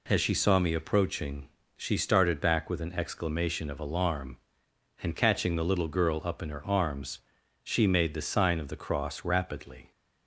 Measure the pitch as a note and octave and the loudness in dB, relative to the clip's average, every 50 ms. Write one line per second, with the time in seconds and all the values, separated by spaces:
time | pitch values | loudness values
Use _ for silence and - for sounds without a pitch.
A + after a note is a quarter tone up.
0 | _ - G#2+ F2+ - - G2 - - G#2 F#2+ F#2+ F2+ E2+ E2 E2 - - - G#2 | _ 2 2 2 2 0 0 2 4 4 4 6 4 2 0 -2 -2 2 2 2
1 | G2 F#2 - - D2+ C#2+ C#2 C#2+ C2+ - _ _ _ _ _ - - - A2 F2+ | 2 2 -2 -6 -6 -6 -6 -8 -10 -14 _ _ _ _ _ -12 -4 -2 -2 -2
2 | - - A2+ G2 F#2 F2 E2+ D2 - E2+ E2 D#2+ - - F2+ D2+ E2 E2 F2 F2 | 2 4 4 4 4 4 2 0 2 2 2 2 0 -2 -4 -4 -4 -4 -2 -4
3 | E2+ - - - E2+ D#2+ D#2 E2+ F2 E2+ - - - D2+ C#2+ C#2+ D2+ D2 D#2+ F2 | -4 -4 -6 -6 -4 -2 -2 0 -2 -2 -2 -4 -6 -6 -6 -6 -6 -4 -2 0
4 | F#2 F2 D#2 C#2+ C#2 C2 B1+ - _ _ _ _ _ _ _ _ _ _ _ - | 0 0 0 -2 -6 -10 -12 -16 _ _ _ _ _ _ _ _ _ _ _ -6
5 | - F2+ D#2 - B2 A2+ G2+ - - F2+ E2+ E2 E2 F2 F#2+ F2 E2+ D#2+ D#2 F#2 | -6 -6 -2 2 2 2 2 2 0 0 0 2 2 0 2 0 0 0 0 2
6 | F2 E2 D#2 D#2+ D#2+ F2 E2+ - F2+ D2+ D2+ D2 D2+ G2 G2+ G2 F2 D#2 C#2+ C#2 | 2 2 0 0 -4 -6 -6 -4 -6 -6 -6 -8 -4 0 2 2 2 0 -2 -6
7 | C#2 - - - _ _ _ _ _ _ _ _ _ - - - A2 F#2+ F#2 F2+ | -8 -10 -12 -14 _ _ _ _ _ _ _ _ _ -4 0 2 4 4 6 4
8 | E2+ D#2 D2+ - - - - G#2+ F#2+ F2+ F2 E2 D2+ C#2+ D#2 D#2 - - F2 C#2+ | 2 2 0 -4 -6 0 2 2 4 4 2 0 -2 -6 -8 -10 -4 -2 -2 -2
9 | C#2+ D2+ - - - F2 F2 F#2 F#2 - D2+ C#2+ - C2+ B1+ B1+ - _ _ _ | -2 -4 -6 -6 -2 0 0 0 0 -2 -8 -10 -10 -14 -16 -18 -20 _ _ _
10 | _ _ _ _ _ | _ _ _ _ _